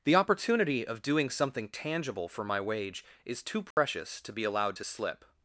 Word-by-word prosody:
The 150 - +7
opportunity 195 - +5
of 115 -2 -7
doing 145 -1 +3
something 130 -4 -1
tangible 150 - -3
for 110 - -6
my 100 -1 0
wage 100 -2 -3 0.2
is 120 0 -6
too 220 - -2
precious 155 -8 0
to - - -11
be 110 +1 -3
allowed 105 -2 +1
to - - -8
slip." - - -4
125 Hz, 185 wpm, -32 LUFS, 105-155 Hz, 0.2 s, The